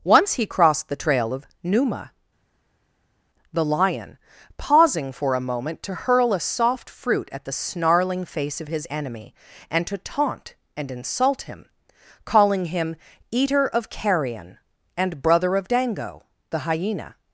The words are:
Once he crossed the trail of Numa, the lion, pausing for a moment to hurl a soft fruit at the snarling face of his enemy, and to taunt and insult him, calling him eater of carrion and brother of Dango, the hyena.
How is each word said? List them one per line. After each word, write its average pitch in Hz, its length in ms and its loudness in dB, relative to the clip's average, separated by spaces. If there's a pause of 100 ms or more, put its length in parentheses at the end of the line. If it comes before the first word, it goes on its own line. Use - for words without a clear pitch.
Once 254 300 4
he 226 140 0
crossed 160 420 2
the 143 140 -6
trail 123 280 2
of 135 140 -8 (160)
Numa, 190 500 -2 (1400)
the 160 100 0
lion, 151 540 -2 (400)
pausing 277 560 4
for 135 200 0
a 127 60 0
moment 127 440 -4
to 190 100 -8
hurl 247 400 2
a 175 80 -2
soft - 480 -2
fruit 196 420 -2
at - 140 -10
the 135 80 -6
snarling 180 720 0
face 147 340 -6
of 151 80 -8
his 156 220 -4
enemy, 120 460 -8 (340)
and 165 180 -2
to 196 120 -6
taunt - 560 -4 (200)
and 143 160 -6
insult 254 520 -2
him, 92 260 -14 (560)
calling 202 420 4
him 165 300 -2 (340)
eater 269 360 2
of - 240 -2
carrion 123 680 -2 (400)
and 175 240 -2
brother 170 340 4
of 196 140 -2
Dango, 175 560 -2 (280)
the 156 100 -2
hyena. 165 560 -4 (160)